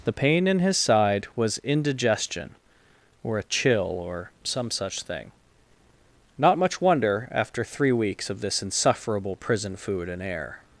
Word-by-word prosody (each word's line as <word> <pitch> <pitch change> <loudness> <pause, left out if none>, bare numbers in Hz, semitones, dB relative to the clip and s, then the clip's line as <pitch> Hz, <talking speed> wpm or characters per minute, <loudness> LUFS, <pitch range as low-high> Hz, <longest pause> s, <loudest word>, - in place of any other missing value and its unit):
The - - -1
pain 160 +6 +3
in 190 0 +4
his 190 +1 +3
side 100 -2 +4
was 110 -4 0
indigestion, 135 -7 -1 0.7
or - - -3
a - - -3
chill, - - +2
or 90 -1 -8
some 125 -3 -3
such 95 -1 -3
thing; - - -10 1.1
not - - +6
much 185 0 0
wonder, 125 - +3
after 120 - -2
three 135 +3 +1
weeks 110 -6 -1
of 100 - -7
this 100 -1 -1
insufferable 100 0 0
prison 100 -4 -3
food 95 -3 -6
and 90 +1 -8
air. 95 -2 -7
110 Hz, 150 wpm, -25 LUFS, 95-140 Hz, 1.1 s, not